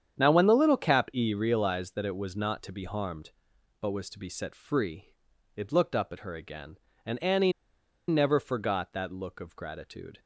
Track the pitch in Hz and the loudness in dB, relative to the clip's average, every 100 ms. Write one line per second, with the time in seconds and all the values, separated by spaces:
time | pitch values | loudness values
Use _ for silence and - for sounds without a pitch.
0 | _ - 135 165 196 233 311 262 - 135 | _ 2 6 8 8 6 6 4 4 4
1 | - 127 113 101 110 113 101 90 92 - | 2 -2 0 0 2 2 2 -2 -4 -4
2 | 101 95 98 95 107 107 - 95 92 104 | -4 -4 -6 -2 -4 -4 -8 -10 -6 -4
3 | 98 80 76 _ _ _ _ _ 104 101 | -4 -6 -14 _ _ _ _ _ -4 -4
4 | 95 101 95 - 98 - - 147 98 80 | -8 -12 -12 -8 -10 -12 -2 -2 0 -6
5 | - _ _ _ _ - 101 156 - 117 | -18 _ _ _ _ -10 0 0 2 -2
6 | 98 92 98 82 82 76 73 80 _ _ | -4 -8 -10 -12 -12 -14 -14 -18 _ _
7 | - 120 180 190 190 - _ _ _ _ | -8 -6 -2 2 2 0 _ _ _ _
8 | - 156 143 143 - 120 107 98 87 95 | 0 2 4 2 0 -2 0 -2 -4 -6
9 | 92 92 92 - 87 - 80 78 78 - | -6 -6 -10 -8 -14 -10 -10 -10 -12 -14
10 | 85 - | -14 -16